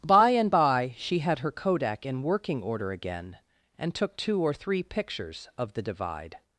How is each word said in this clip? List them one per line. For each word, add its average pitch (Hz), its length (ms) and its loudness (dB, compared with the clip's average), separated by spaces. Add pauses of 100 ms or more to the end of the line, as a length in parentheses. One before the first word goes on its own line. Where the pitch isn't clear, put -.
By 202 260 8
and 233 180 4
by 131 480 4
she - 220 -2
had 151 200 0
her 143 120 -4
kodak 135 560 -2
in 131 180 -4
working 160 400 -2
order 104 280 -4
again, 90 460 -8 (400)
and 165 160 -4
took - 220 -2
two 202 260 -2
or 151 120 0
three 190 280 -2
pictures - 760 -8
of 117 160 -6
the 117 80 -4
divide. 85 580 -8 (200)